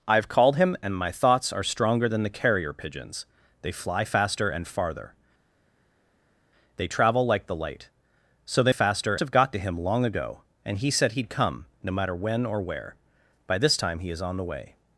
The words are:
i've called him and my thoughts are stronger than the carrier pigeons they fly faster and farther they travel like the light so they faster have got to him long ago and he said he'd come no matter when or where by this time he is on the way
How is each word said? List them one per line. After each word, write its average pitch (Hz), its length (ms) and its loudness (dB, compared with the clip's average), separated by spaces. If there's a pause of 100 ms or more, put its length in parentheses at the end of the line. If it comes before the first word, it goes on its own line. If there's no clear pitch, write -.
i've 110 200 4
called 135 280 6
him 180 260 2
and 98 140 -4
my 90 160 -2
thoughts 127 420 2
are 95 100 -2
stronger 117 460 2
than 110 140 0
the 104 60 -2
carrier 92 440 0
pigeons 71 520 -12 (360)
they 85 100 -4
fly 92 340 -2
faster 104 440 0
and 85 180 -6
farther 82 460 -6 (1600)
they 87 120 -4
travel 120 380 2
like 107 220 2
the 90 80 -4
light 78 340 -8 (560)
so - 160 2
they 123 100 4
faster 104 480 2
have 143 120 -2
got 131 200 4
to 104 60 -4
him 92 200 -4
long 104 280 0
ago 82 360 -6 (220)
and 104 140 -4
he 135 120 0
said 131 220 2
he'd 120 160 -6
come 82 380 -2 (160)
no 92 100 -4
matter 95 240 -2
when 113 300 -2
or 107 160 -4
where 76 340 -8 (500)
by 92 120 0
this 147 180 4
time 85 240 -2
he 90 100 -6
is 82 120 -6
on 92 160 -4
the 95 60 -4
way 71 320 -10 (220)